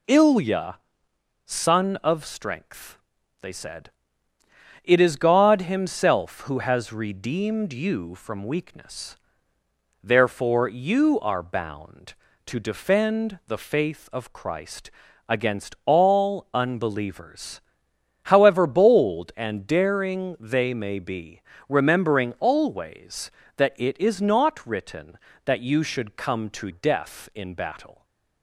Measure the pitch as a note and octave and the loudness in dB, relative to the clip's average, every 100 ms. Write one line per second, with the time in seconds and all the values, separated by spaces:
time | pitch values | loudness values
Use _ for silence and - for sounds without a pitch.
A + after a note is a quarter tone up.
0 | - C#4+ D#4 B3 A2+ F2+ E2+ - _ _ | 6 6 6 4 2 -2 -2 -14 _ _
1 | _ _ _ _ - - - F3 F#3+ G3 | _ _ _ _ -12 -2 2 2 2 -2
2 | D#3 E3 - - G#2+ D#2+ _ - - - | -2 -2 -6 -10 -8 -8 _ -20 -20 -20
3 | _ _ _ _ G2 F2+ D2+ E2 D#2 _ | _ _ _ _ -14 -12 -14 -14 -18 _
4 | _ _ _ _ _ _ _ - - F3 | _ _ _ _ _ _ _ -16 2 6
5 | F3 C#3+ E3 F#3 G#3 G#3 E3+ F#3+ F#3 - | 6 4 4 6 6 4 0 -4 -4 0
6 | F3+ A#2 F2 - - C3 A#2+ B2 A2 A2 | 2 2 -2 -12 -6 -4 0 -2 -2 -8
7 | G#2+ F#2+ A2 E3+ G#3 A3 G#3 B2 F#3 C3 | -8 -6 -6 -4 -4 -4 -6 -6 -4 -4
8 | E2+ F2+ - G2+ G#2 E3 - - - - | -8 -14 -12 -10 -6 -8 -8 -20 -18 -16
9 | - - _ _ _ _ _ _ _ _ | -16 -18 _ _ _ _ _ _ _ _
10 | G2 B2 B2+ - B2 A#2+ A#2+ B2 C3+ B3 | 2 4 4 0 -2 0 -2 -6 -2 2
11 | D4+ C#4+ G#2+ F#2 E2+ F#2+ E2 D2+ - - | 2 2 -2 -4 -4 -6 -6 -14 -18 -20
12 | - - _ _ - A#2+ G#2+ G2+ - G3+ | -20 -20 _ _ -10 -6 -6 -6 0 0
13 | A3 A3 A3 F#3+ _ G#2+ - D3 D3+ D3+ | 2 -4 -6 -10 _ -10 -4 -4 -4 -8
14 | - B2+ - - F#2 D#2+ E2 - - _ | -12 -12 -12 -12 -10 -10 -12 -18 -18 _
15 | _ _ - A2+ A2 G2+ - - - D#3 | _ _ -6 -2 0 -2 -8 -8 2 4
16 | F#3+ G3 G3 G3+ _ B2 B2 A#2+ A2+ G#2 | 4 2 0 -6 _ -4 -4 -4 -4 -4
17 | G2+ F#2 E2 - - - _ _ _ _ | -8 -10 -20 -18 -18 -18 _ _ _ _
18 | _ _ - G3 G#3 F3+ E3 B2 G#3 A3+ | _ _ 4 8 8 6 0 6 6 6
19 | A2 E2+ F2 - A2+ G#2 G2 E3 F#3+ G3+ | 4 -2 -10 -8 -6 -6 -2 0 0 -2
20 | F#3+ F#3 F#3 E3 A2 B2+ B2 B2 G2+ G2 | -6 -6 -10 -12 -4 -2 -2 -4 -6 -8
21 | F#2 F#2 D#2+ E2 _ - - C#3 C#3 F3 | -8 -10 -12 -20 _ -20 -2 2 4 2
22 | E3 C#3 A#2+ - A#3 D4 D4+ G2 D#2+ - | 2 0 0 -2 0 0 -2 -6 -12 -14
23 | - - - _ _ - C#3 - B2 - | -16 -14 -14 _ _ 0 0 0 -6 0
24 | A3+ F#3 G3+ A3 D4+ D#4 - G2+ - D#2+ | -2 0 0 2 2 -2 -8 -8 -6 -16
25 | D2 - _ _ - A#2+ B2 D3 D3+ - | -16 -20 _ _ -4 -2 0 -2 -2 -6
26 | G#2+ - - A#2 G#2+ - G2+ F2 D3 A2+ | -8 -8 -6 -4 -6 -10 -12 -4 -2 -2
27 | - - - G#2+ F#2 F2+ E2 - - - | -4 -18 -18 -14 -12 -8 -10 -10 -20 -20
28 | _ _ _ _ | _ _ _ _